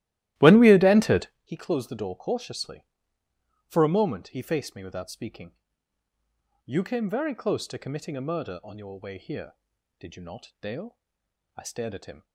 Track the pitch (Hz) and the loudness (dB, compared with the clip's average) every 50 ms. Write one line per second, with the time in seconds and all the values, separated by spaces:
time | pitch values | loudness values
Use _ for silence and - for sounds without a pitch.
0 | _ _ _ _ _ _ _ _ 139 151 202 226 240 220 202 185 190 190 208 220 | _ _ _ _ _ _ _ _ 8 10 10 10 10 10 8 8 8 6 6 6
1 | - - 113 90 - - _ _ _ _ 165 - - - 175 135 120 - 123 104 | 4 4 2 2 2 -4 _ _ _ _ -16 -14 -6 -4 -4 -4 -4 -8 -10 -8
2 | 107 95 92 _ - 170 240 233 - - 120 - - - - - _ _ _ _ | -8 -10 -10 _ -6 -6 -6 -6 -6 -12 -12 -12 -12 -14 -14 -20 _ _ _ _
3 | _ _ _ _ _ _ _ _ _ _ _ _ _ _ - 170 156 151 175 214 | _ _ _ _ _ _ _ _ _ _ _ _ _ _ 2 2 2 4 2 0
4 | 220 175 113 87 - - - 131 123 - - 151 - - _ 98 95 95 90 92 | 0 0 -2 -8 -12 -12 -12 -12 -6 -4 -6 -6 -6 -10 _ -14 -16 -10 -10 -10
5 | 90 - - _ 120 104 - - 87 87 _ _ _ _ _ _ _ _ _ _ | -12 -12 -12 _ -12 -12 -12 -16 -20 -20 _ _ _ _ _ _ _ _ _ _
6 | _ _ _ _ _ _ _ _ _ _ _ _ _ - 123 170 190 - 254 240 | _ _ _ _ _ _ _ _ _ _ _ _ _ -4 -4 -4 -4 -2 -6 -6
7 | 220 185 202 262 311 311 240 - - 214 160 143 - - - - - 135 139 151 | -4 -4 -4 -4 -4 -6 -8 -6 -4 -4 -4 -4 -6 -10 -12 -12 -10 -10 -10 -10
8 | - - 147 131 131 151 170 165 131 104 92 85 - 90 101 104 104 98 98 95 | -10 -10 -10 -8 -6 -6 -6 -6 -6 -8 -12 -14 -14 -16 -16 -16 -14 -14 -16 -14
9 | - 98 98 92 - - 151 107 78 - _ _ _ _ _ _ _ _ _ _ | -12 -14 -14 -14 -12 -10 -10 -10 -10 -14 _ _ _ _ _ _ _ _ _ _
10 | - 87 - 92 87 80 98 120 - - _ _ - 101 113 147 202 240 _ _ | -18 -18 -16 -16 -14 -14 -14 -16 -18 -20 _ _ -10 -10 -10 -10 -12 -14 _ _
11 | _ _ _ _ _ _ _ _ _ _ _ - - - - 120 113 113 98 - | _ _ _ _ _ _ _ _ _ _ _ -16 -16 -12 -10 -8 -8 -8 -10 -12
12 | - - 73 76 _ _ | -16 -16 -20 -20 _ _